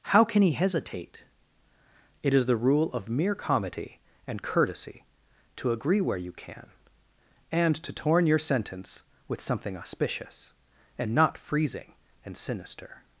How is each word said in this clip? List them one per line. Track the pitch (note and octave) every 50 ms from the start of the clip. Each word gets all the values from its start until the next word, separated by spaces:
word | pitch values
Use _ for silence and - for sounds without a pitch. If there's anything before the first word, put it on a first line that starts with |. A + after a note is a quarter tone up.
| -
How | - - G#3 A3+
can | - - G#3
he | G3+ F3
hesitate? | C3 A2+ F3 G3 F3+ E3 - - - F#2 - - - - - _ _ _ _ _ _ _ _ _ _ _ _ _ _ _ _ _ _ _ -
It | C#3 C3
is | C3+ B2
the | A#2 B2
rule | G#2+ A#2 C3 C#3+ D3+ D#3+ - -
of | A#2 F#2+ G#2
mere | A#2 C3+ E3 G3+ G3+
comity | - - - C#3+ A#2 G2+ F2+ - - E2+ - - _ _ _ _ _ _
and | - A#2 G2+
courtesy | - - - E3+ C#3+ G2 F2 - - - - - _ _ _ _ _ _ _ _ _ _ _
to | - - B2
agree | A#2 A#2 - D3 G3 G#3+
where | F#3 B2+ G2+
you | F2+ F2+ F2+
can, | - - - - - - - - - _ _ _ _ _ _ _ _ _ _ _ _ _ _ _
and | - E3+ E3+ E3 D3+
to | - - - -
torn | - - D3+ D#3+ F3 F3
your | D#3 D3+ D3+
sentence | - - C#3+ A#2+ G2+ - F#2+ F#2 G2 - - - - _ _ _ _
with | - B2 -
something | - - B2+ G2 - G2+ F#2+
auspicious, | F2 F2+ - - - D3 - - - - - - - - - - _ _ _ _ _ _ _ _
and | - B2 G#2+ A2+
not | C#3+ D#3+ E3 -
freezing | - - - D3+ D3+ D#3 C3+ - F2+ - - - _ _ _ _ _ _
and | G2+ F#2+
sinister. | - - - A#2+ G2 - - - - - - - - _ _ _ _